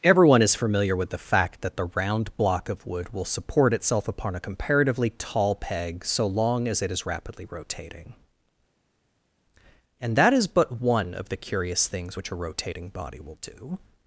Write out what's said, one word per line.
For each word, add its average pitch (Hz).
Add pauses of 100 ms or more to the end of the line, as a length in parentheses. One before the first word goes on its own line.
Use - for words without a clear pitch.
Everyone 170
is 110
familiar 101
with 90
the 87
fact -
that -
the 87
round 104
block 92
of -
wood 87
will 92
support 127
itself 110
upon -
a 90
comparatively 127
tall 101
peg 87
so -
long 113
as 107
it 95
is 90
rapidly 87
rotating. 85 (1900)
And 117
that 180
is 247
but 127
one 110
of 92
the -
curious 90
things 90
which -
a 92
rotating 85
body 80
will 73
do. - (260)